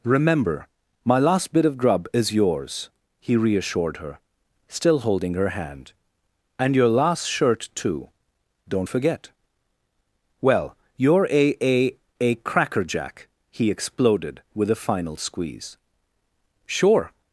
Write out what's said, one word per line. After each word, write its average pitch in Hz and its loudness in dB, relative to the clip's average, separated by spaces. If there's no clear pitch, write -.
"Remember, 135 0
my 123 4
last 170 0
bit 160 4
of 143 0
grub 107 2
is 113 -2
yours," 85 -2
he 120 -2
reassured 98 0
her, 71 -14
still 160 2
holding 92 0
her 95 0
hand. 71 -10
"And 135 0
your 127 6
last 143 0
shirt, - 0
too; 82 -4
don't 92 -4
forget." 139 -4
"Well, 107 0
you're 160 2
a 143 2
a 127 0
a 120 2
crackerjack!" 85 -4
he 107 0
exploded 90 0
with 104 0
a 113 2
final 87 -4
squeeze. - -10
"Sure!" - 2